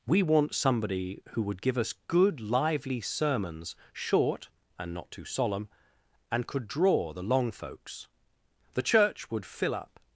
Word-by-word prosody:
We 180 - +5
want 155 -3 +4
somebody 100 -7 0
who 115 - -1
would 100 -2 -5
give 130 -1 0
us 110 -2 0
good 175 - +4
lively 130 +3 0
sermons 95 - -2 0.2
short - - +1 0.3
and 85 -1 -7
not 85 - -10
too - - -11
solemn 100 +1 -2 0.6
and 120 +1 0
could 135 -6 -4
draw 145 - +2
the 90 - -8
long 125 +3 +2
folks. - - -11 0.7
The 130 - 0
church 210 - +4
would 110 -4 -3
fill - - -2
up. - - -10
120 Hz, 155 wpm, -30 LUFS, 100-145 Hz, 0.7 s, We